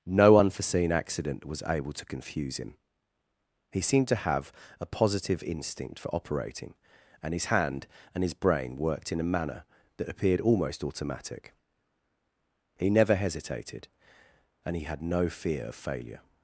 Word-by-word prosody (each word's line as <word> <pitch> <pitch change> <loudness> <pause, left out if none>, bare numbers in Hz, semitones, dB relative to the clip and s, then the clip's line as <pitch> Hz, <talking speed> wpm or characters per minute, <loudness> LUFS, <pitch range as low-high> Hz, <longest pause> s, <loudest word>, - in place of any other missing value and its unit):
No 100 +3 +10
unforeseen 95 -4 +4
accident 85 -3 -2
was 75 +1 -6
able 75 -3 -2
to - - -6
confuse 65 +1 -6
him. - - -11 1.0
He 95 - -2
seemed 135 +2 +5
to 125 - +4
have 105 - -2 0.3
a - - -6
positive 100 -5 0
instinct 80 -5 -6
for - - -9
operating, - - -5 0.5
and 80 - -5
his 85 - 0
hand 70 0 0 0.3
and 90 - -2
his 90 -3 -1
brain 70 -8 +1
worked 75 +1 -3
in 80 - -2
a - - -1
manner 85 -3 -2 0.3
that - - -5
appeared 90 -2 +1
almost 110 -7 +2
automatic. - - -7 1.2
He 95 - +1
never 110 0 +6
hesitated, 95 -6 -5 0.8
and 85 - -4
he 85 - -5
had 75 -1 -8
no 85 +1 0
fear - - -4
of - - -10
failure. 65 -4 -8
85 Hz, 150 wpm, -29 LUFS, 75-95 Hz, 1.2 s, No